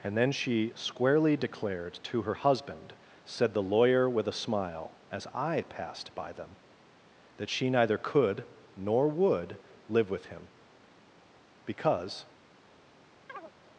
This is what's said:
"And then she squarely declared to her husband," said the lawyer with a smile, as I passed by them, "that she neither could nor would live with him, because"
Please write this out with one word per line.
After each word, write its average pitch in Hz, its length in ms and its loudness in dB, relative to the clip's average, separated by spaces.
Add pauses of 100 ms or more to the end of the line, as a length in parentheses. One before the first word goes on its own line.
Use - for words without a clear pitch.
"And 104 140 -2
then 123 140 4
she 117 440 0
squarely 147 640 2
declared 95 640 -4
to 117 200 -2
her 101 120 -2
husband," 95 600 0 (300)
said 113 280 0
the 104 80 2
lawyer 123 480 4
with 110 180 0
a 101 60 -2
smile, 90 640 -4 (160)
as 95 220 -8
I 139 300 -2
passed - 520 -12
by 85 180 -8
them, 85 220 -14 (800)
"that 104 120 -6
she 127 200 0
neither 117 280 4
could 113 480 2 (320)
nor 110 320 2
would 143 500 0 (300)
live 110 200 2
with 95 180 -4
him, 85 220 -16 (1160)
because" 104 600 -2 (1500)